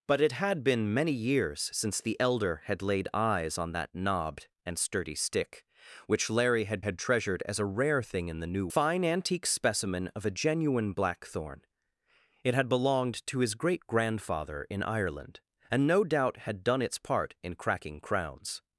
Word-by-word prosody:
But 145 0 +4
it 155 -1 +6
had 195 +1 0
been 115 -6 +3
many 155 +6 +3
years 125 - +1
since 105 -4 0
the 110 -2 -3
Elder 125 -3 +1
had - - -3
laid 95 -1 0
eyes 105 -8 +1
on 85 -1 -3
that 85 -3 -4
knobbed 90 -5 -2 0.2
and 90 -1 -6
sturdy - - -1
stick, - - -2 0.4
which 110 - +2
Larry 120 0 +3
had 105 -2 -4
had 100 -3 -4
treasured - - +1
as 100 +1 -3
a 105 - +2
rare 130 +7 +2
thing 95 -5 -4
in 80 -1 -7
the 85 - -6
new 95 +1 -2
fine 165 - +3
antique 175 +1 +1
specimen 95 -4 +2
of 105 +1 -9
a 105 - +1
genuine 135 - +1
blackthorn. 80 -6 -4 0.8
It 125 - +3
had 135 -2 +2
belonged 130 -2 +2
to 130 - -2
his 120 -4 +3
great 170 +10 -1
grandfather 100 -10 -1
in 100 0 -4
Ireland, 90 -11 -3 0.3
and 135 +5 +4
no 185 +7 +6
doubt 150 - +1
had 100 -4 -7
done 125 +1 +3
its - - -1
part - - -2
in 90 -1 -8
cracking 75 -2 -3
crowns. - - -4
110 Hz, 180 wpm, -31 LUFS, 90-130 Hz, 0.8 s, it